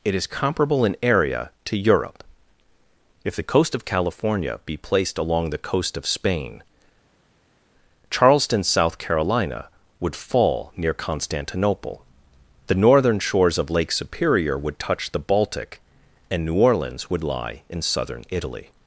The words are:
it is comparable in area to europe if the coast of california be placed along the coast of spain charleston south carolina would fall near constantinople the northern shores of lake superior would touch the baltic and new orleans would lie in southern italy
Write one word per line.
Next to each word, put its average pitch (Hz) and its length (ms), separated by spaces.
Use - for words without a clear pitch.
it 98 120
is 90 100
comparable 143 580
in 98 200
area 73 480
to 110 120
europe 98 460
if 104 120
the 101 80
coast - 320
of 120 100
california 90 800
be 78 100
placed 95 440
along 82 320
the 73 80
coast - 360
of 82 120
spain 69 560
charleston 131 500
south 85 380
carolina 82 640
would - 160
fall 85 600
near 82 180
constantinople 80 1080
the 95 80
northern 120 420
shores 90 400
of 78 140
lake 85 180
superior 92 680
would 73 220
touch - 340
the - 140
baltic - 560
and 85 160
new 80 80
orleans 87 560
would 82 140
lie 60 440
in 85 140
southern 60 480
italy 69 440